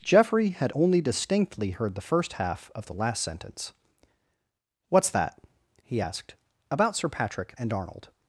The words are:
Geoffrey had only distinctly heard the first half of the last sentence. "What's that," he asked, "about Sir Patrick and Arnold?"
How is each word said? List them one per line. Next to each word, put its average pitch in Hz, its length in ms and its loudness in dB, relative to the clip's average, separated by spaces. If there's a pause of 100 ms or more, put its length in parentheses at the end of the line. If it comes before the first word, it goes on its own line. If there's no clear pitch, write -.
Geoffrey 220 480 4
had 143 240 0
only 175 280 4
distinctly 131 720 0
heard 101 240 -4
the 104 60 -6
first - 320 0
half - 400 -4
of 110 120 -10
the - 80 -12
last 110 280 -2
sentence. - 520 -10 (1160)
"What's 185 200 4
that," - 300 -2 (440)
he 113 180 -4
asked, - 360 -6 (360)
"about 202 240 2
Sir - 140 -2
Patrick - 480 -6
and 113 160 -4
Arnold?" - 360 -6 (200)